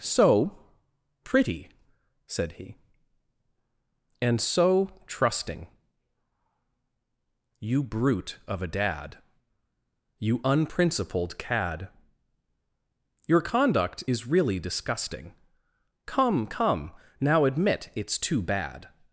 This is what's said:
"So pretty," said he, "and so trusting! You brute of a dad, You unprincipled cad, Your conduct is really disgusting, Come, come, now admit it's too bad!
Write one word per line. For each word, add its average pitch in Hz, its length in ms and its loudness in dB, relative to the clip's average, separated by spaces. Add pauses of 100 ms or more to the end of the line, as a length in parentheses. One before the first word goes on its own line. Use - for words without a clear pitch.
"So 156 540 4 (640)
pretty," 117 460 0 (560)
said - 280 -4
he, - 240 -16 (1400)
"and 117 220 2
so 185 640 2
trusting! - 640 -4 (1900)
You 123 240 0
brute 110 640 0
of 92 160 -4
a 90 40 -4
dad, 85 540 -4 (960)
You 110 260 0
unprincipled 139 920 0
cad, 92 520 -4 (1400)
Your 165 140 4
conduct 165 640 0
is 117 220 -2
really 127 340 0
disgusting, - 760 -8 (720)
Come, 202 400 2
come, 101 460 -2 (260)
now 147 260 4
admit 139 520 0
it's - 200 -2
too 135 240 -2
bad! 82 480 -6 (240)